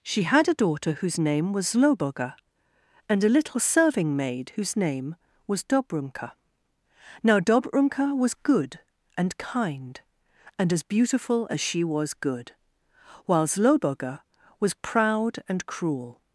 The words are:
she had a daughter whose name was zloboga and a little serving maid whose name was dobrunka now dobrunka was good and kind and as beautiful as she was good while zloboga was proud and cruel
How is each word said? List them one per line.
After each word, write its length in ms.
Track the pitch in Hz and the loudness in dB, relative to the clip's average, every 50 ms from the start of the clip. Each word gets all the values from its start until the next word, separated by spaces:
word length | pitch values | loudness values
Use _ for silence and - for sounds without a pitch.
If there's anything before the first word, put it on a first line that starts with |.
| _ | _
she 200 | - - 220 175 | -4 -2 -2 0
had 240 | 156 240 294 320 | 4 4 4 4
a 60 | - 330 | 4 2
daughter 400 | - 233 175 151 151 - 160 151 | 2 2 0 0 0 -2 -4 -2
whose 260 | - - 175 - 175 | -2 -4 -4 0 0
name 340 | 160 151 147 147 160 190 202 | 0 2 2 0 0 0 -2
was 160 | 202 185 - | -2 -2 0
zloboga 680 | - 233 269 294 277 180 151 139 135 - 127 123 - _ _ _ _ _ _ _ _ _ _ _ _ _ _ | 2 4 4 4 4 2 -2 -4 -2 -4 -6 -6 -6 _ _ _ _ _ _ _ _ _ _ _ _ _ _
and 160 | - 214 196 202 | 0 0 2 4
a 60 | 214 | 4
little 300 | 240 311 302 - - 247 | 4 4 2 0 -4 -2
serving 560 | - - - 330 330 311 - 208 170 151 143 | -2 2 4 4 4 4 4 2 0 0 0
maid 360 | 139 139 131 123 127 127 - - | 0 -2 -2 -4 -6 -8 -8 -6
whose 200 | - 202 - - | -6 -6 -4 -2
name 400 | 214 190 156 135 131 131 143 165 _ _ _ _ _ _ | 0 0 0 -2 -4 -6 -8 -10 _ _ _ _ _ _
was 160 | - 202 180 - | -4 -4 -4 -2
dobrunka 720 | - 269 269 262 _ 175 151 139 135 _ - - - - _ _ _ _ _ _ _ _ _ _ _ _ _ - - - - - | 0 0 0 0 _ -6 -6 -6 -6 _ -12 -12 -12 -14 _ _ _ _ _ _ _ _ _ _ _ _ _ -20 -20 -14 0 2
now 160 | 226 214 202 | 4 4 4
dobrunka 760 | 170 - 220 254 240 233 - 277 277 277 - - 277 285 285 | 4 4 2 2 2 0 0 2 2 2 2 0 0 0 0
was 180 | 262 254 240 - | 0 0 -2 -2
good 460 | _ _ - 277 190 135 - - - _ _ _ _ _ _ _ | _ _ 2 2 2 0 -4 -8 -20 _ _ _ _ _ _ _
and 200 | - 180 185 - | -2 -2 -2 -4
kind 600 | - - - - 247 226 170 143 131 131 127 127 - _ _ _ _ _ _ _ _ _ - _ - | -8 -14 -6 -4 -4 -4 -4 -4 -8 -12 -14 -16 -18 _ _ _ _ _ _ _ _ _ -14 _ -2
and 120 | 180 170 | 0 0
as 120 | 180 165 - | 0 0 -2
beautiful 640 | _ 202 214 247 - - 247 - - 240 233 226 - | _ 2 2 2 2 2 -2 0 -2 -2 -2 -2 -4
as 120 | 160 147 | -4 -4
she 220 | - - - 170 170 | -4 -2 -2 -2 -2
was 300 | 165 151 151 151 143 - | 0 0 -2 -2 -4 -6
good 400 | _ - 143 127 120 120 - - _ _ _ _ _ _ _ _ _ _ - - - _ | _ -4 -4 -4 -4 -10 -16 -20 _ _ _ _ _ _ _ _ _ _ -20 -20 -14 _
while 220 | - 185 160 156 | 2 2 2 2
zloboga 760 | 151 - 190 214 254 302 285 - 143 139 _ 135 127 131 - _ _ _ _ _ _ _ _ | 0 0 2 4 4 4 4 2 -2 -2 _ -8 -8 -8 -10 _ _ _ _ _ _ _ _
was 140 | 214 190 - | -2 -2 -2
proud 680 | _ - - - 233 220 214 220 214 220 226 - - - | _ -12 -2 0 2 2 2 0 0 -2 -4 -6 -8 -6
and 180 | - 185 185 - | -6 -6 -4 -4
cruel 560 | - - - 180 165 147 131 123 120 117 _ _ _ | -8 -8 -4 -2 -2 -2 -4 -6 -12 -16 _ _ _